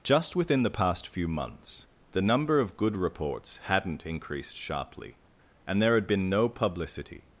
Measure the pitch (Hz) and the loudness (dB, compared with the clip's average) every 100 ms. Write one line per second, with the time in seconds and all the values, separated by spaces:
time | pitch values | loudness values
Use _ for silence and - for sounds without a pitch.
0 | - 143 175 180 165 135 117 - 92 87 | 4 4 4 -2 2 2 2 2 0 0
1 | - 92 85 80 62 - - - - _ | -4 -4 -2 -2 -4 -10 -14 -14 -14 _
2 | - 95 98 127 151 147 107 - 107 104 | -4 0 4 2 4 2 2 0 0 2
3 | 87 - 73 62 - - - 98 92 76 | -2 -2 -4 -4 -8 -10 0 0 0 -6
4 | 82 80 - 73 - - - 73 67 - | -6 -8 -6 -8 -8 -10 -6 -6 -6 -12
5 | - - - _ - _ - 98 110 117 | -16 -18 -20 _ -20 _ -2 2 4 4
6 | 98 98 95 98 120 - 107 87 78 - | 2 0 2 2 2 2 -2 0 -6 -6
7 | - - - _ | -10 -14 -20 _